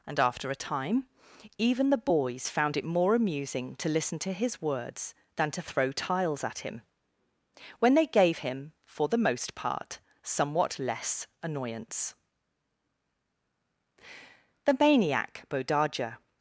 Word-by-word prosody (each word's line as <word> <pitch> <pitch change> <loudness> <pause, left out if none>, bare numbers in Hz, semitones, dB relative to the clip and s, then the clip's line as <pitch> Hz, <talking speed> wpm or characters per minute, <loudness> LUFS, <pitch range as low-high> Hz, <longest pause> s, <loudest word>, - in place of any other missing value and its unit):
And 145 - -5
after 125 0 +2
a 135 - -2
time, 205 - -2 0.5
even 250 +5 +3
the 280 - +5
boys 130 - 0
found 150 -1 +1
it - - -2
more 175 +6 +3
amusing 140 - -2
to 165 - -2
listen 160 +1 -1
to 190 +4 -3
his 235 +6 -3
words 135 -6 -4 0.2
than 155 -2 +1
to 180 - -5
throw 135 -5 0
tiles 175 -1 -1
at - - -4
him; - - -9 1.0
when 240 +2 +6
they 320 +1 +6
gave 185 -9 +5
him, 135 +2 -6
for 150 -1 -2
the 230 - +2
most 125 - +1
part, - - -5 0.2
somewhat 155 +4 0
less 130 -3 -3
annoyance. 130 -9 -5 2.5
The 285 -2 +4
maniac 265 - +4
Bodaja 145 +2 -1
155 Hz, 130 wpm, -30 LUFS, 135-210 Hz, 2.5 s, when